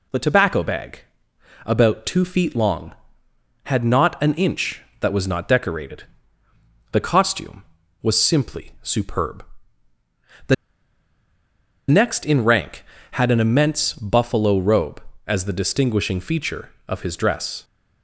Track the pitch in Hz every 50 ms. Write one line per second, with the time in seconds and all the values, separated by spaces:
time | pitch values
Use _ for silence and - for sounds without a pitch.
0 | _ _ - 123 - 156 143 202 196 190 - 104 85 92 95 73 - 64 - -
1 | - _ _ _ _ _ _ _ _ _ - - - - 117 110 120 110 107 -
2 | - - - 180 185 175 - 180 180 - - 117 110 104 85 - - 85 - _
3 | - - _ _ _ _ _ _ _ _ _ _ _ - 139 123 120 117 120 131
4 | 156 170 - - 147 151 151 156 190 156 - - - - - - - _ _ _
5 | - 95 92 101 92 92 90 87 87 - 127 120 - 101 82 78 73 67 76 -
6 | - - - _ _ _ _ _ _ _ _ _ _ _ _ _ _ _ - 104
7 | - - - 180 185 - - - - 50 - - - _ _ _ _ _ _ _
8 | - 110 107 - - - 170 147 127 - - - - - - - - - - 110
9 | 101 - - 98 82 62 - - - - - - - _ _ _ _ _ _ _
10 | _ _ _ _ _ _ - - - - 180 _ _ _ _ _ _ _ _ _
11 | _ _ _ _ _ _ _ _ _ _ _ _ _ _ _ _ _ - 143 190
12 | 240 233 - - - 143 151 135 107 113 120 101 71 - - - - - - -
13 | - _ - - 127 120 120 113 113 113 117 139 151 156 151 - - - - -
14 | 110 98 110 117 120 - - 110 107 104 101 95 90 98 110 101 80 69 - -
15 | - - - - - - 107 95 90 101 90 95 95 - - - 135 127 107 104
16 | 90 - 98 90 - - - 160 - - 78 71 - - - _ _ - 98 -
17 | - 87 87 - 110 104 76 71 - - - - - _ _ _ _ _ _ _